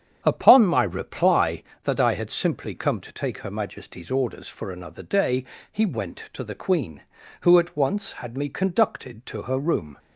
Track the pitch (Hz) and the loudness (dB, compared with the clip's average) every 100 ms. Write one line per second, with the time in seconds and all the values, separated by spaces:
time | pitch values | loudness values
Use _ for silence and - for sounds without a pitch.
0 | _ _ - - - 262 202 139 104 87 | _ _ -2 4 8 8 6 2 0 -2
1 | - - 185 156 82 82 _ _ - 131 | -8 0 2 4 2 -2 _ _ -4 0
2 | 123 98 107 - 175 147 110 92 147 107 | 0 0 -4 -2 -2 -2 -8 -2 -2 -2
3 | - - 135 - 101 107 101 - - - | -8 -6 -6 -4 -8 -4 -6 -8 -14 -14
4 | - 131 120 - - - 104 90 85 82 | -4 -2 -2 -4 -14 -10 -8 -8 -10 -12
5 | 90 202 151 127 131 - - - 214 113 | -2 0 2 -2 -4 -20 -12 -2 0 0
6 | 92 - - - 107 101 - 180 92 78 | -4 -8 -14 -8 -8 -6 0 0 0 -10
7 | _ _ - - 175 175 165 - 139 202 | _ _ -20 -2 6 6 4 0 0 0
8 | - - 120 123 143 - 190 202 220 - | -6 -10 -8 -6 -6 -2 0 2 0 0
9 | 127 113 - 107 117 135 147 135 76 71 | -14 -14 -8 -8 -2 -2 0 -2 -4 -16
10 | _ | _